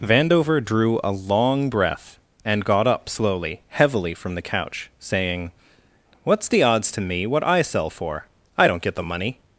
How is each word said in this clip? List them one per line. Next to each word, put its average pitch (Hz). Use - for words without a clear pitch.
Vandover 151
drew 113
a 98
long 113
breath 98
and 104
got 107
up -
slowly, 92
heavily, 107
from 90
the 87
couch, -
saying: 87
"What's 208
the 208
odds 113
to 110
me 90
what 143
I 175
sell 80
for? 78
I -
don't 87
get 101
the 90
money." 87